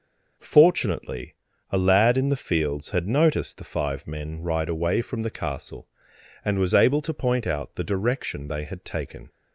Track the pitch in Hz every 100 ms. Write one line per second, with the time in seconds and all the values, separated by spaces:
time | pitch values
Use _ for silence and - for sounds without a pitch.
0 | _ _ _ _ - 151 170 - 107 85
1 | - 64 64 _ _ _ _ 95 92 95
2 | 113 127 139 139 - 82 76 73 - 90
3 | 87 135 160 87 - - - 85 73 71
4 | - 78 76 80 85 80 80 82 85 104
5 | - 113 110 - 78 65 - 64 - _
6 | _ - - - 107 98 92 101 123 147
7 | 151 151 127 127 95 73 - - 85 98
8 | 110 135 - 73 71 76 76 92 - 85
9 | 69 58 57 _ _